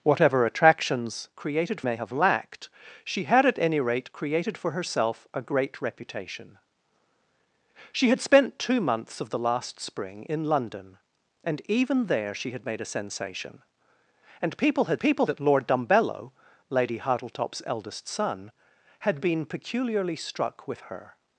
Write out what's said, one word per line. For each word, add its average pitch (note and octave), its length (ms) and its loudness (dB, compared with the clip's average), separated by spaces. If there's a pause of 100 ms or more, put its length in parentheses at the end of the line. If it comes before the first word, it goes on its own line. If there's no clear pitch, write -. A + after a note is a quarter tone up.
Whatever C#3 420 6
attractions A#2+ 880 4
created D#3 460 -4
may A#2+ 160 -2
have A2+ 180 -6
lacked, C#3+ 580 0 (340)
she F#3+ 200 -4
had B3 220 4
at C4 120 2
any D#3+ 220 2
rate B2 320 -2
created E3 460 -4
for E3+ 140 -2
herself C3+ 600 -2
a C3 100 -4
great C3+ 380 -2
reputation. G#2 800 -8 (1300)
She A#3+ 180 4
had B3+ 100 4
spent - 380 6
two B3+ 220 0
months A#2 400 -2
of B2 100 -6
the B2+ 80 -2
last A#2+ 420 -2
spring G2+ 480 -10
in D#3 160 -4
London, G#2+ 540 -2 (460)
and D#3 240 -4
even B3 380 2
there G#2+ 280 -2
she B2+ 160 -8
had A2+ 160 -10
made A2 140 -6
a G#2+ 60 -6
sensation; G2 760 -8 (800)
and E3+ 160 -4
people C#4 280 2
had D3+ 160 0
people C#4+ 280 2
that C#3+ 140 -4
Lord C#3 260 4
Dumbello, B2+ 640 2 (400)
Lady B2 280 0
Hartletop's B2 680 -4
eldest G#2+ 400 -8
son, G#2+ 460 -6 (480)
had F3 180 0
been D#3+ 260 0
peculiarly G#3+ 680 -4
struck - 540 -6
with A#2+ 140 -6
her. - 340 -14 (220)